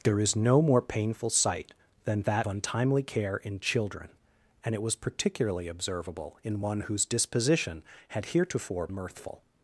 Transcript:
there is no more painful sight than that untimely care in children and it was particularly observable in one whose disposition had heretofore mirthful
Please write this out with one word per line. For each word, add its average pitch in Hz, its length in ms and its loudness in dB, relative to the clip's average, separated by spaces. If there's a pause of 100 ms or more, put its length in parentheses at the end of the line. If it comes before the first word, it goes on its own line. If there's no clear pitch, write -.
there 104 160 4
is 104 160 2
no 120 280 6
more 131 180 6
painful 110 480 -2
sight - 440 0 (320)
than 104 180 0
that 107 240 2
untimely 120 580 0
care 101 340 -2
in 101 240 -6
children 98 480 -2 (560)
and 110 100 0
it 104 80 -4
was 113 140 -2
particularly 98 720 -2
observable 85 760 -8
in 104 180 -4
one 104 220 -2
whose 104 240 -4
disposition 117 800 0 (260)
had 107 180 -6
heretofore 113 640 -2
mirthful - 520 -10 (200)